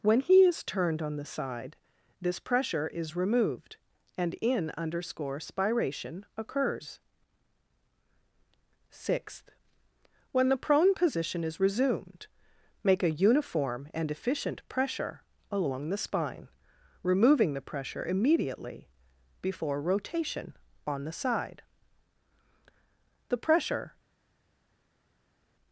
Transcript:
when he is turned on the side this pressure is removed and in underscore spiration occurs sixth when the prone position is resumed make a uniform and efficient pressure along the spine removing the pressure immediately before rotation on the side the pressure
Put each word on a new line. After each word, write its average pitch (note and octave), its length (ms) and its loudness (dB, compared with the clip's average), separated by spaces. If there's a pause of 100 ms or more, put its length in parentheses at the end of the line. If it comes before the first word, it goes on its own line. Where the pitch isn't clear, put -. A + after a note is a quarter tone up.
when A3 200 4
he F#4+ 200 8
is F4 220 4
turned E3+ 380 0
on D3+ 160 -2
the C#3+ 80 -6
side C3+ 500 -6 (440)
this F3+ 200 -2
pressure B3 480 -2
is D#3+ 280 -6
removed F#3 640 0 (400)
and F3 240 -2
in A3 340 0
underscore D#3 640 -4
spiration F#3+ 880 -2 (120)
occurs A3 640 -4 (1900)
sixth - 600 -8 (800)
when C4 180 2
the C4 80 2
prone E4 380 4
position F3 480 0
is D#3+ 160 -4
resumed G3 680 0 (580)
make F#3+ 200 4
a E3 80 2
uniform D3 840 2
and D#3+ 160 -2
efficient D#3+ 580 -4
pressure - 540 -4 (300)
along D3 380 -2
the G3 80 -2
spine D3+ 500 -4 (560)
removing G3 500 4
the C#3 80 -4
pressure - 420 -6
immediately F#3+ 840 0 (560)
before D#3 360 -2
rotation F#3 800 -2 (300)
on C#3 160 -2
the D#3 100 -6
side G#3+ 480 -4 (1700)
the B3 80 0
pressure A#3 560 0 (1800)